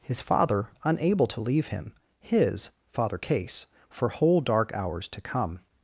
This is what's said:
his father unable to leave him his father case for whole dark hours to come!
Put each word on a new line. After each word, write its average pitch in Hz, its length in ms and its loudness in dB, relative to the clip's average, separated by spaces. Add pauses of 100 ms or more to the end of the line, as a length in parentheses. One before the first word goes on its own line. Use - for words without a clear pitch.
his - 200 -2
father 110 460 2 (160)
unable 160 440 2
to - 140 -8
leave 131 260 0
him - 260 -8 (260)
his 104 500 0 (220)
father 107 260 -2
case 92 500 -2 (220)
for - 200 -2
whole 165 320 4
dark 113 340 2
hours 90 340 -4
to - 120 -10
come! 90 400 -4 (240)